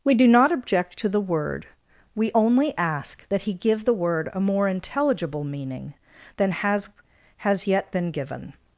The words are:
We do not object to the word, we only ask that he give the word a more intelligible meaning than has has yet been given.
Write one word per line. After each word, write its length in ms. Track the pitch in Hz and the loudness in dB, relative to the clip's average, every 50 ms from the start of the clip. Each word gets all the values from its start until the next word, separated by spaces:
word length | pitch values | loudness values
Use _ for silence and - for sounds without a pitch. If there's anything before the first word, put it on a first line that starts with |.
| _ | _
We 120 | 277 277 | 2 4
do 120 | 220 254 | 6 6
not 240 | 240 233 240 262 302 | 8 8 6 6 4
object 460 | 349 269 - - 202 180 180 - - - | 2 -2 -2 0 0 0 0 -2 -8 -4
to 100 | - 202 | -2 0
the 120 | 190 208 | 0 0
word, 460 | 202 180 170 156 147 147 139 139 - - _ _ _ _ _ _ _ _ _ | 0 0 -2 -2 -2 -4 -6 -6 -10 -14 _ _ _ _ _ _ _ _ _
we 160 | 214 220 220 - | -2 -2 2 2
only 400 | 214 214 233 240 254 294 311 - | 2 4 6 4 4 4 2 0
ask 500 | - 175 165 156 139 - - - - - | -2 -2 -2 -2 -4 -8 -10 -16 -20 -6
that 140 | _ 196 190 - | _ -4 -2 -2
he 100 | 214 190 | -4 -6
give 340 | 180 - 226 220 220 214 | 0 0 0 0 2 2
the 100 | 240 240 | 0 0
word 340 | 196 175 170 170 160 156 - | 2 0 0 0 -2 -4 -4
a 80 | - 190 | -4 -2
more 280 | 190 196 196 196 202 | 0 0 2 2 0
intelligible 760 | 196 185 185 - - - 277 294 294 254 170 170 147 147 147 147 | 0 0 -4 -6 -6 -4 0 0 0 0 0 -4 -6 -4 -6 -6
meaning 520 | 143 143 143 139 131 131 135 135 143 143 _ _ _ _ - - - _ | -6 -6 -6 -6 -8 -8 -8 -10 -12 -14 _ _ _ _ -20 -20 -20 _
than 140 | - 202 196 | -2 0 0
has 380 | 175 - - 202 202 202 196 - _ _ _ _ _ _ _ _ _ _ | 0 -2 -2 -2 -2 -2 -4 -8 _ _ _ _ _ _ _ _ _ _
has 300 | - 208 202 185 - 202 | -2 -2 -2 0 0 0
yet 240 | 190 196 - - | 0 0 0 -2
been 180 | - 185 175 175 | -4 -4 -4 -2
given. 440 | 156 151 135 143 135 127 131 - - _ _ _ _ | -4 -6 -6 -6 -10 -10 -12 -14 -16 _ _ _ _